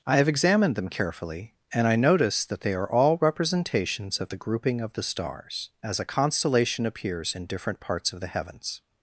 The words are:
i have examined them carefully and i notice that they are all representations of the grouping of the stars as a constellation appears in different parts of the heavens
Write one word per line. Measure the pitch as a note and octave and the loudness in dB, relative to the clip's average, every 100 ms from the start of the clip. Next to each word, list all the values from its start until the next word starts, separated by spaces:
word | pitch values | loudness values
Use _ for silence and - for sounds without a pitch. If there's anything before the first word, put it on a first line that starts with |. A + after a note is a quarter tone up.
i | - C#3 | 4 4
have | C#3+ | 4
examined | D3 F3 G#3 G3 | 4 4 4 4
them | G#2 F#2 | 0 -4
carefully | - F2+ - E2+ D#2+ A2 _ _ | -2 -4 -2 -8 -8 -10 _ _
and | - A2+ | 2 4
i | |
notice | A2+ C3+ F3+ A2+ - | 6 6 6 4 0
that | - G2+ | -4 -4
they | G#2 | -2
are | F#2 G2 | -2 0
all | A#2+ C#3+ E3 | 4 4 4
representations | D#3 D#3 E3 F3+ F3 A2 F2+ - G2 - | 0 0 -2 -2 0 0 0 -6 -6 -6
of | F#2 | -6
the | F#2+ | -6
grouping | - A2+ C3+ A#2+ | -2 0 0 -2
of | A2 | -4
the | - | -6
stars | - - E2 - - - - _ | -6 -6 -6 -8 -12 -14 -14 _
as | A2 G2 | -8 -6
a | |
constellation | F#2+ - D3 - D3+ B2 A#2+ - A2+ | -4 0 0 0 2 2 2 0 -4
appears | - G#2 E2+ D#2+ | -4 -6 -4 -6
in | F#2+ F2 | -8 -8
different | F#2 - F#2+ | -6 -6 -6
parts | - F2 - | -4 -2 -4
of | F2+ | -6
the | F#2 | -6
heavens | - E2 - - - _ _ | -6 -6 -12 -12 -12 _ _